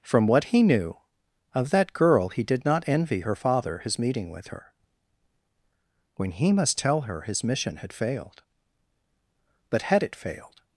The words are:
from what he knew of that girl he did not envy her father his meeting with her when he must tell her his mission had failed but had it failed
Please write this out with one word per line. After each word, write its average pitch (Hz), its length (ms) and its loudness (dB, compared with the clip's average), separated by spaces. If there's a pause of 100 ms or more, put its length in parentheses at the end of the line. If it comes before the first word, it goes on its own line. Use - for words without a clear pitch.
from 110 260 4
what 127 180 4
he 240 180 4
knew 107 340 2 (560)
of 131 160 -2
that 196 240 2
girl 131 360 4
he 120 140 -4
did 127 220 -2
not 156 240 0
envy 147 320 0
her 107 140 -2
father 123 440 -2
his - 200 -6
meeting 120 300 -2
with 82 180 -12
her - 260 -16 (1400)
when 95 160 -4
he 135 200 2
must 196 240 0
tell 147 260 0
her 98 200 -8
his - 200 -6
mission 117 360 -4
had - 160 -14
failed 113 480 -6 (1300)
but 113 120 0
had 196 220 2
it - 140 -8
failed - 460 -12 (140)